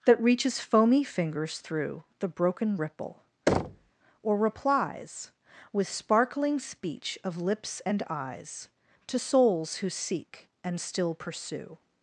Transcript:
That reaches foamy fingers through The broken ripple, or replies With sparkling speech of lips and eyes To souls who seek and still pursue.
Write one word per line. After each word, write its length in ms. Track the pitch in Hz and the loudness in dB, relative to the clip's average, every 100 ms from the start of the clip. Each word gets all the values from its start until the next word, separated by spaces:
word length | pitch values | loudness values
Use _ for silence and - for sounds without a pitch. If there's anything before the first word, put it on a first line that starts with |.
That 160 | - 233 | 6 6
reaches 380 | 226 247 269 - | 6 4 0 -4
foamy 440 | - 220 226 269 | 2 4 6 4
fingers 560 | 277 - 160 151 156 - | 2 -2 -2 -4 -6 -8
through 440 | - 156 139 139 _ _ | -6 -4 -4 -6 _ _
The 80 | 185 | -6
broken 500 | - 175 180 214 | 0 0 0 -4
ripple, 500 | 190 156 - - - _ _ - - - - _ _ _ _ | -2 -4 -6 -12 -12 _ _ 2 2 -2 -12 _ _ _ _
or 160 | 220 208 | -2 2
replies 920 | 220 - 269 277 175 - - - - _ _ - - | 0 0 0 2 0 -8 -14 -16 -18 _ _ -20 -6
With 160 | 202 190 | -2 -2
sparkling 720 | - - 220 247 285 294 294 | -6 2 4 4 0 -2 -2
speech 580 | - - 175 - - - | -4 -8 -8 -6 -10 -8
of 140 | 190 170 | -6 -4
lips 440 | 175 214 - - 185 | -2 -2 -6 -8 -4
and 180 | 202 - | -4 -4
eyes 580 | 151 131 104 - - - _ _ _ - | -6 -6 -10 -14 -16 -18 _ _ _ -6
To 100 | |
souls 600 | 254 - 262 247 170 160 - | -6 2 6 6 4 -2 -6
who 120 | 190 | -6
seek 600 | - - 170 - - _ _ | -6 -6 -6 -6 -20 _ _
and 180 | 180 175 | -6 -6
still 340 | - - 170 | -6 -2 -2
pursue. 600 | 160 - - - 151 - 160 _ _ | -2 -10 -12 -10 -10 -12 -18 _ _